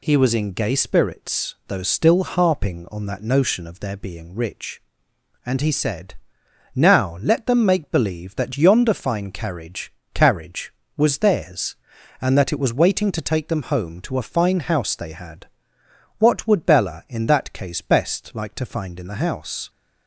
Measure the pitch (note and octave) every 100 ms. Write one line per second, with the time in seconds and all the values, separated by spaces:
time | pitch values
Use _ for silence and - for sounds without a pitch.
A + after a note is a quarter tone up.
0 | - D3 B2+ A2+ G#2 F#2 G#2+ C3+ - F#3
1 | G#2 - - - - - - F#2+ F#2 -
2 | D#3 F3+ F3+ - F3 D3+ G2+ E2+ E2+ G#2
3 | G#2 G2 A2 C#3 B2+ - E2+ E2+ G2+ G2
4 | G2 E2+ E2 F#2+ A2+ - - - _ _
5 | _ _ _ _ - C3 D3+ - B2+ E2+
6 | F#2+ - - _ _ _ _ B2 E3 F3
7 | F#2 E2+ A#2 A#3 - A#3+ G#3 F#3 D3+ D3+
8 | G#2 E2+ F#2 - B2+ C3 E3 A#3 A#3 F3+
9 | C3+ G#2+ G2 - A2 F2 E2 F2+ - _
10 | _ - D3+ F#2 D#2 - - _ _ -
11 | D3+ C#3+ G#3+ B2+ D#2 G2 - - _ -
12 | - _ C3 C3+ C3+ C3 C3 A#2+ F3 G3
13 | G#3 E3 - D#3+ D3+ D#3 - C3 E2+ E2+
14 | - B2+ - E3+ F3+ F#3 D3 D#3 - -
15 | E2 E2 F2 E2 - _ _ _ _ _
16 | _ _ A3+ G#3+ - G3+ - C#3+ F#2+ D2+
17 | _ A#2 A2+ D3 - - F#2 E2+ _ D3
18 | - - - A2+ G#2+ - B2 A2 F#2+ F2
19 | F2+ G#2 E3+ F#2+ - - - _ _ _